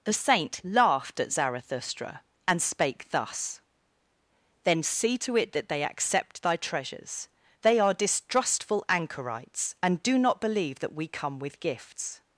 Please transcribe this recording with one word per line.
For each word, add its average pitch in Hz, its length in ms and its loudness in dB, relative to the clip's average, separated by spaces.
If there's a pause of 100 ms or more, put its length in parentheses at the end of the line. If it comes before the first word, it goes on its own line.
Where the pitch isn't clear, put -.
The 214 100 -2
saint 202 500 0
laughed 185 560 4
at - 120 -2
Zarathustra, 127 920 -4 (240)
and 170 140 2
spake - 500 -2
thus: - 500 -4 (1000)
"Then 165 180 2
see 233 380 0
to 233 180 -2
it 214 140 0
that - 180 -2
they 143 140 -2
accept - 580 -2
thy 170 160 2
treasures! - 720 -8 (340)
They 226 180 6
are 196 120 6
distrustful - 960 0
anchorites, 131 920 -4
and 180 180 2
do 254 160 2
not 254 240 4
believe 202 380 -2
that - 140 -4
we 156 160 -6
come 139 300 -6
with 139 200 -8
gifts. - 640 -6 (160)